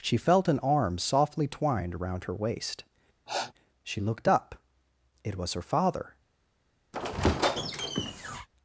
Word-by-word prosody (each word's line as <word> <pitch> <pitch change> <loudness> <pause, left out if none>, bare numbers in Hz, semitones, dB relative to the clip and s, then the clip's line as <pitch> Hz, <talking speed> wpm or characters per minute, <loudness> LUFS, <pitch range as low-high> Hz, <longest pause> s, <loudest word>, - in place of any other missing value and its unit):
She 120 - +2
felt 180 - +5
an 150 -6 +4
arm 135 -9 +2
softly 145 - +2
twined 125 -12 -1
around 90 +1 -5
her - - -5
waist; 105 +4 -4 1.0
she 110 - -5
looked 110 +2 -3
up; - - +4 0.7
it 105 -3 -6
was 90 -1 -3
her 90 - -5
father. 85 - 0
110 Hz, 110 wpm, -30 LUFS, 90-145 Hz, 1.0 s, felt